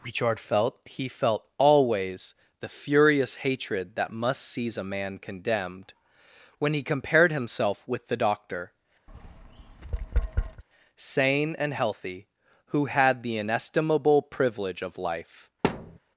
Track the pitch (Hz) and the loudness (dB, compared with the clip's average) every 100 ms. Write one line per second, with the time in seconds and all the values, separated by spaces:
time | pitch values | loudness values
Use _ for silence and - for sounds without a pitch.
0 | 123 - 120 110 - 107 120 - - - | -8 -2 0 0 0 2 2 -2 -16 -10
1 | 131 - 123 107 _ - 143 147 127 104 | -10 -2 0 0 _ 2 6 6 6 2
2 | 95 92 - - _ _ 123 - - 143 | -2 -6 -10 -14 _ _ -14 -12 2 6
3 | 151 143 123 - 135 131 - 101 92 107 | 6 4 0 -2 -2 -4 -4 -4 -4 -4
4 | 95 113 120 135 - - 117 107 98 98 | -4 -2 -2 0 -2 -2 -2 -4 -6 -6
5 | 98 95 - 95 107 110 90 92 95 _ | -6 -8 -12 -8 -2 -2 -2 -10 -18 _
6 | _ _ _ - - _ 151 151 131 139 | _ _ _ -20 -20 _ -2 -2 -2 -4
7 | - 160 170 151 120 - 107 98 - 123 | 4 6 6 2 -2 0 0 -2 -6 -6
8 | - 117 110 104 _ 90 90 _ _ _ | -4 0 0 0 _ -10 -10 _ _ _
9 | - - - - - - - - - - | -20 -20 -20 -20 -20 -20 -20 -20 -8 -8
10 | - - - - - - _ _ _ - | -2 -2 0 -4 -4 -12 _ _ _ -4
11 | - 151 135 139 151 165 147 127 117 - | 2 4 4 2 -2 -2 -4 -2 -2 -2
12 | 95 92 - _ _ _ _ 151 143 147 | -10 -10 -16 _ _ _ _ -2 0 2
13 | 131 127 120 110 104 113 - 165 156 156 | 2 2 -4 -4 -2 -2 0 -2 0 2
14 | 147 147 - - 127 104 95 87 92 90 | 4 4 2 -2 -2 0 -6 -4 -8 -6
15 | 90 85 82 - - _ - 73 - - | -6 -6 -10 -20 -20 _ -2 -2 -16 -20
16 | _ | _